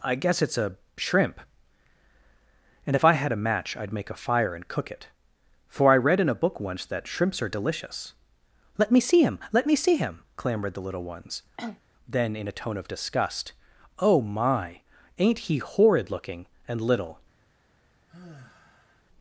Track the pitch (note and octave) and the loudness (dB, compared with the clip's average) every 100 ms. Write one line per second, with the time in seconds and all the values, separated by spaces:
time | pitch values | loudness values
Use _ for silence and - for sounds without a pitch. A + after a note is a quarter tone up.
0 | C3 B2+ F3 F3+ D#3+ - G#2 F#2 _ - | -2 0 0 0 0 0 -4 -6 _ -8
1 | - F#3+ A#2+ - - _ _ _ _ _ | 0 2 2 -4 -20 _ _ _ _ _
2 | _ _ _ _ _ _ _ _ - C3+ | _ _ _ _ _ _ _ _ -2 4
3 | - D3 C#3+ G#2+ A2 G#2 - B2+ G#2 G#2+ | 4 4 0 -2 0 -2 -4 -8 -6 -6
4 | - - - A#2+ G#2 E2+ - - - - | -8 -10 -2 0 0 -4 -6 -6 -6 -14
5 | - _ _ _ _ _ _ - C#3 C3 | -18 _ _ _ _ _ _ 4 6 6
6 | B2+ F#3 E3 A2+ - - G2 F#2 - F2+ | 4 2 0 0 -2 -2 -8 -8 -8 -8
7 | - - F#3 - G#2+ G#2+ A2+ E3 - - | -8 -2 -2 -2 -6 -4 -4 -6 -10 -12
8 | - _ _ _ _ _ _ - G#3 B3 | -14 _ _ _ _ _ _ -2 4 4
9 | - F4 A3+ F#2+ - A3 D4 D4+ - D#4+ | 6 6 6 0 0 0 4 2 4 2
10 | B2 E2+ _ - B2+ A2 G2+ F#2+ F#2+ F#2 | 0 -6 _ -6 -4 -2 -4 -4 -6 -6
11 | F2 E2+ - - _ - A#3 F#3+ _ _ | -8 -12 -12 -12 _ -12 -12 -12 _ _
12 | - C3 A#2 G#2+ G2+ - A#2 G2+ - F#2 | -6 -2 -2 -4 -8 -6 -6 -6 -6 -10
13 | - C3 G2+ - - - _ _ - - | -4 -2 -2 -4 -12 -16 _ _ -20 0
14 | A3 E3 G#2+ G#2 B2 B2+ E2+ F2 _ _ | 4 4 2 0 0 0 -4 -14 _ _
15 | _ - G3+ A3+ - D3 - - G#3+ E3 | _ 0 2 2 -2 -2 -2 4 6 6
16 | F#2 F#2 - F2 F2 _ - A#2 A#2 A#2 | 0 -8 -8 -12 -14 _ -8 -4 0 0
17 | E2+ - _ _ _ _ _ _ _ _ | 0 -12 _ _ _ _ _ _ _ _
18 | _ E3+ F3 D3 B2+ _ _ _ _ _ | _ -20 -20 -20 -20 _ _ _ _ _
19 | _ _ | _ _